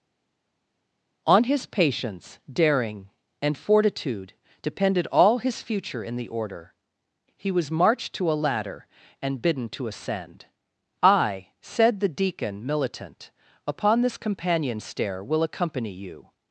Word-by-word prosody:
On 230 Hz, -, +8 dB
his 275 Hz, +1 st, 0 dB
patience, 125 Hz, -, -1 dB
daring 125 Hz, -, +1 dB, 0.3 s
and 150 Hz, 0 st, 0 dB
fortitude 155 Hz, -, +1 dB, 0.3 s
depended 195 Hz, -3 st, +1 dB
all 215 Hz, +7 st, +6 dB
his 250 Hz, -1 st, -3 dB
future 195 Hz, -, -5 dB
in 120 Hz, +1 st, -6 dB
the 120 Hz, -1 st, -5 dB
Order. 100 Hz, -7 st, -7 dB, 0.6 s
He 195 Hz, -, -3 dB
was 175 Hz, -5 st, 0 dB
marched 175 Hz, +9 st, +2 dB
to 175 Hz, -5 st, 0 dB
a -, -, +2 dB
ladder 135 Hz, -10 st, -2 dB, 0.3 s
and 135 Hz, -1 st, -3 dB
bidden 130 Hz, -8 st, 0 dB
to 125 Hz, +3 st, -6 dB
ascend. 105 Hz, -3 st, -8 dB, 0.5 s
"I," 95 Hz, -3 st, +4 dB
said 225 Hz, -3 st, +3 dB
the 200 Hz, -, +2 dB
Deacon 140 Hz, -, -3 dB
Militant, 145 Hz, -2 st, -4 dB, 0.4 s
"upon 210 Hz, +10 st, +3 dB
this 250 Hz, -2 st, 0 dB
companion 170 Hz, -, -1 dB
stair 95 Hz, -2 st, -5 dB
will 155 Hz, +5 st, +1 dB
accompany 150 Hz, -, -3 dB
you." 95 Hz, 0 st, -13 dB
150 Hz, 125 wpm, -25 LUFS, -, 0.6 s, On